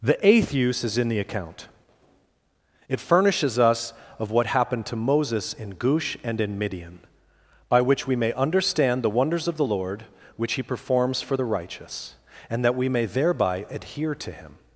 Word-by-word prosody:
The 145 +6 +3
eighth 210 -4 +7
use 125 -3 +1
is 115 -1 -2
in 120 -1 +2
the 110 -2 0
account 95 -4 -7 1.2
it - - -1
furnishes 175 - +3
us 115 -1 +3 0.3
of 110 -1 -5
what 120 0 +3
happened 120 -1 0
to 120 - -5
Moses 115 -4 0
in 110 -2 -11
Gush 130 - 0
and 115 -1 -2
in 105 -2 -3
Midian, 90 -4 -6 0.7
by 125 - +6
which 130 +2 +2
we 130 -1 0
may 115 -1 0
understand 150 -3 +2
the 110 - +2
wonders 155 +10 0
of 170 - -1
the 155 - +1
Lord 105 -3 -2 0.3
which 115 0 -1
he 130 - -2
performs 125 +1 0
for 135 +1 -2
the 130 - 0
righteous, 100 -7 -6 0.3
and 115 +2 -3
that 120 +1 +3
we 130 +1 0
may 120 -3 +1
thereby 110 - 0
adhere 150 0 -5
to - - -9
him. - - -18
120 Hz, 180 wpm, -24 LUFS, 110-135 Hz, 1.2 s, eighth